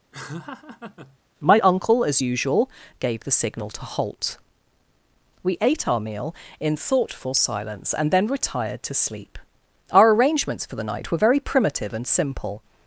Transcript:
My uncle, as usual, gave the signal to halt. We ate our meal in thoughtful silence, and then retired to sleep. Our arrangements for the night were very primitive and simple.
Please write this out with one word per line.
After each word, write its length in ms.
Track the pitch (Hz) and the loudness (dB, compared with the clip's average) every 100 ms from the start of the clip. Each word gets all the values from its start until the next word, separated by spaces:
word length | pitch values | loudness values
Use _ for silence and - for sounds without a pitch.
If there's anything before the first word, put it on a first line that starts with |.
| _ 139 131 160 - 262 302 240 220 - 143 _ _ _ | _ -16 -12 -12 -12 -16 -16 -16 -18 -18 -20 _ _ _
My 180 | 147 220 | 4 6
uncle, 440 | 202 185 - 240 | 6 2 2 2
as 180 | 165 135 | 2 0
usual, 480 | 127 123 139 165 254 - - _ | 0 0 0 0 0 -6 -20 _
gave 260 | 123 113 | -4 -2
the 60 | - | -2
signal 380 | - 110 113 104 | -2 -2 -4 -8
to 100 | - | -8
halt. 560 | 131 - 110 - - - _ _ _ _ _ _ _ _ _ _ | -8 -4 -4 -4 -8 -8 _ _ _ _ _ _ _ _ _ _
We 140 | 180 185 | -4 2
ate 260 | 240 302 - | 2 2 0
our 120 | 117 | 0
meal 360 | 107 107 135 - - - | -2 -6 -6 -8 -20 -4
in 160 | 156 151 | -2 -2
thoughtful 560 | - 262 226 - 131 | 0 2 0 -4 -4
silence, 600 | - - 107 107 104 - | -2 -2 -2 -6 -8 -6
and 180 | - 151 | -2 2
then 160 | 185 214 | 2 2
retired 560 | 269 - 127 110 117 | -2 -4 -4 -4 -6
to 120 | - | -6
sleep. 440 | - - 104 101 - - _ _ _ _ | -4 -4 -8 -12 -16 -18 _ _ _ _
Our 200 | 190 220 | 6 8
arrangements 540 | 214 269 320 - 117 | 6 4 2 -2 -6
for 100 | - | -6
the 100 | 117 | -6
night 260 | 110 107 - | -4 -6 -4
were 60 | 160 | 2
very 220 | 220 285 | 4 2
primitive 540 | - 269 185 - 104 | 2 2 2 0 -6
and 140 | 113 123 | -4 -2
simple. 560 | - 143 131 101 104 _ _ | 0 0 -4 -6 -8 _ _